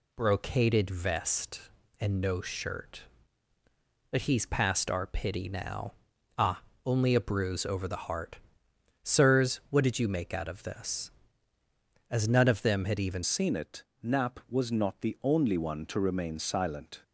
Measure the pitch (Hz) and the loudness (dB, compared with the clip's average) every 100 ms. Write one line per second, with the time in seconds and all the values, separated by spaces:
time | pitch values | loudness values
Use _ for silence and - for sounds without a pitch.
0 | _ - 110 101 - 127 117 110 95 90 | _ 0 2 2 0 2 4 4 2 -2
1 | 90 82 - - - - - - _ _ | -2 -2 -2 -4 -6 -14 -18 -20 _ _
2 | 104 98 95 92 - - 92 87 - - | -2 0 0 -2 -4 -8 -6 -8 -12 -20
3 | - _ _ _ _ _ _ _ _ _ | -20 _ _ _ _ _ _ _ _ _
4 | _ 135 - 123 - - 101 92 - 90 | _ -4 0 0 0 0 0 0 -2 -4
5 | 98 - 104 95 95 95 - 98 - - | -2 -2 -2 -4 -6 -6 -6 -8 -10 -14
6 | _ _ _ - 101 90 - _ 135 131 | _ _ _ 0 0 0 -12 _ -2 2
7 | 127 120 - 98 92 90 - 95 92 - | 4 2 2 -2 0 -2 -4 -4 -4 -6
8 | - 85 85 - - _ _ _ _ _ | -6 -6 -8 -16 -20 _ _ _ _ _
9 | - - 135 131 127 - _ 143 131 120 | -2 6 6 6 4 -2 _ 2 2 2
10 | 110 92 85 87 80 87 - - - - | 0 -2 -4 -6 -6 -8 -10 -10 -8 -8
11 | - _ _ _ _ _ _ _ _ _ | -10 _ _ _ _ _ _ _ _ _
12 | _ 120 107 123 127 107 113 98 92 101 | _ 0 4 6 6 4 2 0 0 -2
13 | 95 92 87 - 190 92 73 - _ _ | -2 -2 -4 -2 0 -2 -6 -14 _ _
14 | 113 135 123 - _ 123 120 113 101 - | -2 -2 -2 -6 _ -2 0 0 0 0
15 | 113 - 131 160 131 90 80 76 80 107 | -6 -2 0 2 4 2 0 -4 -4 -2
16 | 95 92 82 80 - 98 90 73 - - | 0 -2 -4 -6 -4 -2 -2 -4 -14 -20
17 | _ | _